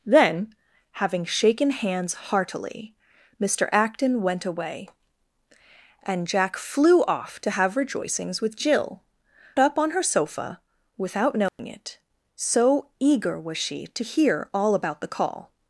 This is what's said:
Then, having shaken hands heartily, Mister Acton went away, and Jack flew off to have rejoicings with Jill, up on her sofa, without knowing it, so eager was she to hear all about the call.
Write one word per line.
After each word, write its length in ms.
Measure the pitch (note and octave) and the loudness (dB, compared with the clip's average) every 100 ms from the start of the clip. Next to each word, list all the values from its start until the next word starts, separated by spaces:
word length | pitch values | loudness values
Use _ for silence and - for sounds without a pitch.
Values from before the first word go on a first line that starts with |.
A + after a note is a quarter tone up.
Then, 480 | - D4+ G3 E3 A3 _ _ _ _ | 6 6 6 2 -8 _ _ _ _
having 320 | - G3 F3+ | -4 -4 -2
shaken 460 | E3+ - A3 A3+ C#4+ | -4 2 2 4 0
hands 420 | C4+ G3 F#3 F3+ | 0 -4 -2 -4
heartily, 840 | - - G3+ F#3 - - - G#3+ _ _ _ _ _ | -8 -2 -2 -2 -6 -10 -12 -16 _ _ _ _ _
Mister 300 | G3 - - | -4 0 2
Acton 520 | G#3 A3 A3 C4 B3 | 2 0 0 -2 0
went 220 | F#3 F3+ | 0 -2
away, 420 | F#3 E3+ E3 - F#3+ _ _ _ _ _ _ _ _ - _ _ | -6 -6 -8 -10 -16 _ _ _ _ _ _ _ _ -20 _ _
and 240 | - F3+ F3 | -4 -4 -2
Jack 300 | G3 F#3+ - | 0 0 -4
flew 460 | - - D#4 F4 | -6 2 6 6
off 340 | - D3 - - | 4 -2 -6 -8
to 100 | - | -6
have 280 | G3+ F#3+ A#3+ | 0 0 0
rejoicings 640 | C4+ - - - F3+ F#3 | -4 -6 -6 -6 -6 -4
with 160 | A3 A3 | -6 -2
Jill, 460 | D4 C#4 - - _ _ _ _ - - | 2 2 0 -10 _ _ _ _ -6 2
up 180 | C#4 C#4+ | 2 2
on 140 | D#4+ | 0
her 120 | F4+ | 0
sofa, 580 | F4 - D3+ - A#2+ - _ _ _ - | 0 0 -2 -6 -10 -12 _ _ _ -8
without 380 | F#3 G3 B3 | -6 0 0
knowing 320 | G#3+ F#3+ - A#2+ | 0 -2 -2 -14
it, 320 | - - - _ _ _ | -14 -16 -18 _ _ _
so 540 | - - A#3+ B3 C#4+ - _ | -10 -2 2 4 2 -2 _
eager 400 | C#4 C#4 F#3 D#3+ | 2 2 0 -6
was 180 | D#3+ D#3+ | -8 -8
she 300 | - C#3+ - | -6 -8 -10
to 160 | - | -8
hear 460 | A3+ - C#4+ D3+ - | -4 2 2 2 -2
all 200 | G3 G#3+ | 0 2
about 280 | G3 E3+ D3 | 2 -2 -6
the 60 | - | -10
call. 440 | - F3+ - - _ | -2 -4 -4 -18 _